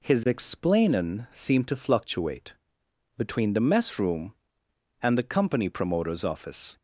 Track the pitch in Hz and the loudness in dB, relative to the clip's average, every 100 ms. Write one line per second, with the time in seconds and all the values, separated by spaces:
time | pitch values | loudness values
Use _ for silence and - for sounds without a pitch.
0 | - 127 120 120 - - 165 208 220 107 | 2 2 2 0 -4 -2 2 4 4 2
1 | 85 101 120 - - 131 127 131 - 120 | 0 -4 -8 -10 0 2 2 -4 2 0
2 | - - 82 67 - - _ _ _ _ | 0 -4 -4 -6 -14 -20 _ _ _ _
3 | _ - 117 - 107 104 123 214 233 - | _ -8 -4 0 0 2 4 2 0 -2
4 | 95 82 87 _ _ _ _ _ _ _ | 0 -2 -6 _ _ _ _ _ _ _
5 | 120 120 123 196 202 131 95 - 90 85 | 0 0 0 0 0 0 -2 -2 -2 -2
6 | 82 82 87 78 78 - - - | -2 -4 -4 -6 -10 -10 -12 -12